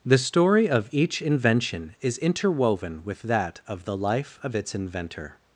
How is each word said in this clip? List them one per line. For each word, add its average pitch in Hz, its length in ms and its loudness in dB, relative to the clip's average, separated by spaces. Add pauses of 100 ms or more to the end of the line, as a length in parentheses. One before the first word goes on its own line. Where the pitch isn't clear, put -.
The 131 140 6
story 190 500 4
of 120 240 0
each 147 300 0
invention 117 800 0
is 123 160 -2
interwoven 120 880 0
with 98 160 -8
that 107 460 -2
of 92 180 -8
the 101 100 -4
life 104 460 -2
of 127 140 -8
its 101 180 -4
inventor. 90 640 -8 (180)